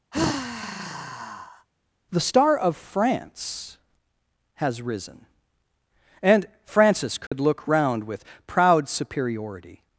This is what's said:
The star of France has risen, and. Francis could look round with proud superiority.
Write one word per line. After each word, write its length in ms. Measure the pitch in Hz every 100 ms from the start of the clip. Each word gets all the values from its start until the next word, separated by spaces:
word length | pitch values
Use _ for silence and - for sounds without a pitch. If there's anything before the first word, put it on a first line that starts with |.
| _ 285 320 285 247 233 214 190 165 - 170 - - - - - _ _ _ _ _
The 80 | 175
star 380 | - 254 302 302
of 180 | 180 156
France 1000 | - 196 240 - - - - - - - _ _ _ _ _ _ _ _
has 260 | 143 117
risen, 440 | 120 107 85 67 _ _ _ _ _ _ _ _ _ _
and. 260 | 190 214 180 _ _
Francis 520 | 208 214 190 117 -
could 220 | - 135
look 260 | 143 147 -
round 380 | 156 143 117
with 200 | 107 101 - - -
proud 420 | - 180 165 139
superiority. 920 | - - - 127 110 107 95 82 87 _